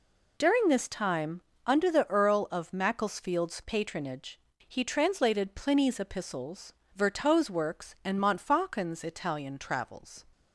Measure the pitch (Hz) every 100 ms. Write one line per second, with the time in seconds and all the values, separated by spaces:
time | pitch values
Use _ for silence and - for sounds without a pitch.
0 | _ _ _ _ 320 480 403 254 - -
1 | 202 170 156 175 _ _ - 285 370 320
2 | 214 202 202 208 196 175 165 185 190 233
3 | 208 - - 175 170 - - 220 208 165
4 | 143 131 - - _ _ _ 254 247 -
5 | 330 381 240 208 196 - - 285 269 226
6 | 196 190 - 139 131 185 - _ _ 190
7 | 202 - 285 330 285 170 156 - - -
8 | 190 196 202 190 - 294 370 - 170 165
9 | 165 - 180 151 139 139 - 135 117 104
10 | - - - _ _